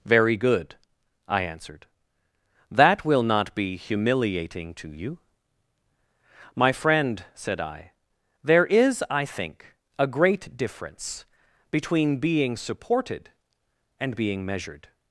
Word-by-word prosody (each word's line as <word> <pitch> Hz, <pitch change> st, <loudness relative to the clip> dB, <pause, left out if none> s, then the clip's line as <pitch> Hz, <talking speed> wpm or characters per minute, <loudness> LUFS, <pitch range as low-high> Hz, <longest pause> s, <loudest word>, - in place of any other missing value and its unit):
"'Very 115 Hz, 0 st, +5 dB
good,' 125 Hz, +4 st, 0 dB, 0.5 s
I 100 Hz, -1 st, 0 dB
answered. 80 Hz, -3 st, -11 dB, 0.8 s
"'That -, -, +6 dB
will 145 Hz, -5 st, +4 dB
not 105 Hz, -3 st, +1 dB
be 95 Hz, -3 st, -3 dB
humiliating 95 Hz, -5 st, -2 dB
to 80 Hz, -, -14 dB
you?' 125 Hz, -, -10 dB, 1.4 s
"'My 130 Hz, +1 st, +5 dB
friend,' 135 Hz, -, +1 dB
said -, -, -6 dB
I, -, -, -10 dB, 0.5 s
'there 165 Hz, +4 st, +6 dB
is, 240 Hz, +4 st, +4 dB
I 145 Hz, 0 st, 0 dB
think, 95 Hz, -, -10 dB, 0.2 s
a 140 Hz, -, +3 dB
great 175 Hz, +9 st, +1 dB
difference -, -, -8 dB, 0.5 s
between 155 Hz, -2 st, 0 dB
being 145 Hz, -5 st, 0 dB
supported 245 Hz, -, -4 dB, 0.7 s
and 130 Hz, -3 st, -4 dB
being 100 Hz, -4 st, -3 dB
measured. 95 Hz, -2 st, -8 dB
120 Hz, 110 wpm, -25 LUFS, 100-155 Hz, 1.4 s, That